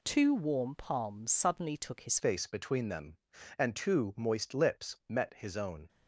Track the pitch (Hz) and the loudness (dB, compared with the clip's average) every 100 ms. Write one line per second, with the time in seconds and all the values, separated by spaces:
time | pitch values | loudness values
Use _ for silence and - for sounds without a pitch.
0 | - - 285 269 151 139 123 143 - 135 | 2 4 6 4 2 0 0 -6 -2 -2
1 | 107 104 113 - 180 170 165 151 - 127 | -2 -4 0 2 2 2 -4 -4 -8 -10
2 | - - 135 92 - 104 - 131 113 82 | -2 2 2 0 -4 -8 -2 -2 0 -4
3 | 76 80 _ - - - 127 104 - 180 | -8 -18 _ -20 -14 -2 0 0 2 2
4 | 104 104 113 110 - 135 156 - - - | 0 -2 0 0 -2 2 2 2 -10 -12
5 | - 123 - - 107 95 98 80 82 _ | -4 -2 -2 -6 -8 -6 -6 -8 -14 _